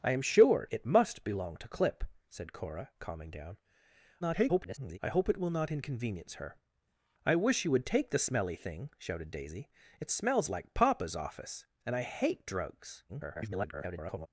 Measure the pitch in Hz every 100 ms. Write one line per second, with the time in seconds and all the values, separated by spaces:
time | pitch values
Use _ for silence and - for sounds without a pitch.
0 | - 131 135 - 262 190 - 113 - 208
1 | 226 - - 101 90 80 - - 180 -
2 | - - _ - 80 - 85 78 127 _
3 | - 80 80 76 78 101 _ _ _ _
4 | _ _ 170 165 262 185 - - 113 85
5 | - 190 190 190 175 165 156 151 143 123
6 | 117 90 - - 73 - _ _ _ _
7 | _ _ - 170 226 - 170 131 - 254
8 | 294 131 - 123 92 80 92 80 143 _
9 | - 82 78 78 71 85 147 _ - _
10 | - - 220 262 - 90 - - 254 240
11 | 82 80 73 - - - - _ - 123
12 | 123 - 294 370 - 95 80 - - -
13 | _ 123 73 - 104 95 80 71 90 85
14 | 82 95 80